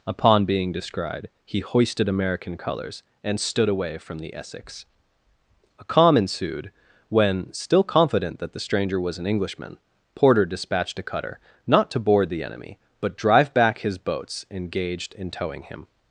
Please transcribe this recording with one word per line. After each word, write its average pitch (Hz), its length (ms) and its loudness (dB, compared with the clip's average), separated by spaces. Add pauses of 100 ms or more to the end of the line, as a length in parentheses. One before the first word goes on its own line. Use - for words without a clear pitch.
Upon 107 380 6
being 92 260 0
descried 87 560 -6 (180)
he - 140 -4
hoisted 117 500 0
American 95 480 -2
colors - 460 -10 (200)
and 104 160 -4
stood - 300 0
away 90 300 -2
from - 180 -12
the 78 160 -10
Essex. - 520 -16 (960)
A - 40 -20
calm 160 340 6
ensued; 92 540 -2 (380)
when, 98 440 2
still - 300 2
confident 117 560 0
that 82 140 -8
the - 60 -10
stranger 98 400 -2
was 87 200 -4
an 87 80 -6
Englishman, 101 500 -4 (380)
Porter 117 300 6
dispatched 90 520 -4
a 90 60 -8
cutter, - 360 -8 (280)
not 170 240 4
to 131 80 -2
board 101 300 4
the 80 140 -6
enemy, 62 360 -12 (200)
but 95 180 -6
drive 120 360 4
back 113 260 2
his 98 200 -4
boats - 500 -6
engaged 90 640 -6
in 92 160 -8
towing 76 340 -8
him. - 220 -16 (260)